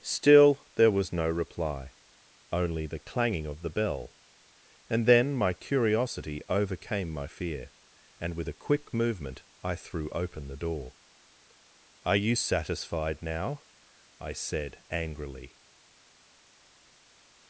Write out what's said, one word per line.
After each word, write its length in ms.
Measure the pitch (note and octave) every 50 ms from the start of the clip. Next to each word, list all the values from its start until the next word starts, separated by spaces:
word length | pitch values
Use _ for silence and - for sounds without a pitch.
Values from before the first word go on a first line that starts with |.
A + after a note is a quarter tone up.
Still 640 | - - - - - C#3+ D3 C#3+ D3 D3 C#3+ - - - -
there 140 | - A2+ A2+
was 240 | G2+ G2 G2 - -
no 140 | E2+ E2
reply, 640 | E2 E2 E2+ E2 - - - E2 D2+ C#2+ C#2 C2+ C2 - _ _ _ _ _ _ _ _ _ - -
only 360 | - F2 F2+ E2+ E2 D#2+ D#2
the 120 | D#2 - D#2
clanging 460 | - - - B2 A#2+ A#2+ G2+ D#2+ D2+
of 160 | D2+ D2 D#2+
the 80 | E2+ E2
bell; 480 | D#2+ G#2+ A2 G2 D2 C2+ A#1+ A#1+ - - _ _ _ _ - _ _ _ _ - - _ _ -
and 160 | A#2 A#2 A2+
then 300 | A#2+ A#2+ A#2+ B2 C#3+ C#3+
my 180 | B2+ G#2 F#2 F#2
curiosity 880 | - - - C#3 C3 A#2+ A2 G#2+ A2 B2+ B2 - - D2 D#2 D2 D2 - -
overcame 640 | F#2 G2+ G#2 F#2+ F#2+ - - - A2 G2+ F#2 E2
my 160 | D#2 D2 C#2
fear, 460 | C#2 - - F2+ E2+ D2+ C2+ B1 - - - _ _ - - - - - -
and 160 | F2 E2+ E2
with 120 | E2 D#2+
a 160 | D#2 D2+ _ -
quick 320 | - D3 D3 - - -
movement 480 | A#2 A#2 A#2 A2 F2+ D2 C2+ C2 - - - - - -
I 120 | F#2 F2+
threw 340 | - - - - E2 D#2 D2+
open 380 | - E2 F2+ F2 - D#2 C#2+
the 100 | C#2 C#2
door. 380 | C#2 E2+ E2 E2 D2+ C2 B1 - - - - - - - - - - - - - - - - - - - - _ - -
"Are 140 | F2 F#2
you 180 | G2+ G2+ A2 A#2+
satisfied 880 | A#2 - - F#2 E2+ D#2+ - E2+ - - - - E2 D#2 D#2+ D#2+ -
now?" 420 | F2 E2 D#2+ E2 F2+ A#2 D3 C#3+ - - - - - - - - - - - -
I 100 | - D#2
said, 540 | D2+ - - - F2 D#2 D2 C#2+ - - - -
angrily. 680 | E2+ E2+ E2 D#2+ D2+ D2 D2 C#2 C2+ C2 B1+ B1 - _ _ - _ - - - _ - - - _ _ - - _ _ _ - _ - - - - - - - - - _ - - - - - - - -